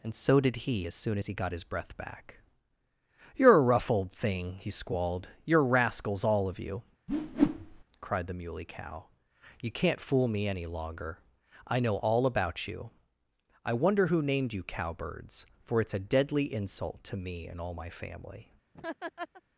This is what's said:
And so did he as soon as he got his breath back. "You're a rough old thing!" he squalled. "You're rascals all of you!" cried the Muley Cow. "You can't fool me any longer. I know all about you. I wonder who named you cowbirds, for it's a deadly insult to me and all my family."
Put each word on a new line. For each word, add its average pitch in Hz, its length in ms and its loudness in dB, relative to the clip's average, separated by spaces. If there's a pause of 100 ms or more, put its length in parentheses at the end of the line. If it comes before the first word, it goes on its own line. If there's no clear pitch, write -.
And 113 120 -8
so 139 240 6
did 127 180 2
he 110 300 -4
as 85 100 -4
soon 107 240 0
as 101 100 -4
he 104 60 -6
got 90 200 -4
his 82 100 -8
breath - 340 -8
back. - 440 -14 (920)
"You're 247 220 10
a 127 140 6
rough - 180 4
old 98 220 2
thing!" 92 500 -2
he 107 100 -6
squalled. 87 580 -2 (160)
"You're 151 200 4
rascals 120 600 0
all 104 240 2
of 92 100 -8
you!" 101 240 -8 (1160)
cried 90 260 -2
the 90 80 -8
Muley 85 300 -8
Cow. 80 440 -12 (540)
"You 117 80 -4
can't 160 300 2
fool 127 280 2
me 104 200 0
any 90 180 -4
longer. 82 540 -8 (460)
I 123 140 0
know 113 180 2
all 117 280 2
about 101 400 -2
you. 90 240 -10 (760)
I 117 100 -2
wonder 185 340 4
who 165 160 2
named 139 320 0
you 95 80 -4
cowbirds, - 840 -8 (180)
for 113 180 2
it's - 120 -2
a 101 60 -2
deadly 143 540 0
insult - 520 -4
to - 100 -6
me 90 320 -8
and 85 120 -12
all 87 140 -6
my 85 160 -10
family." 90 640 -14 (1080)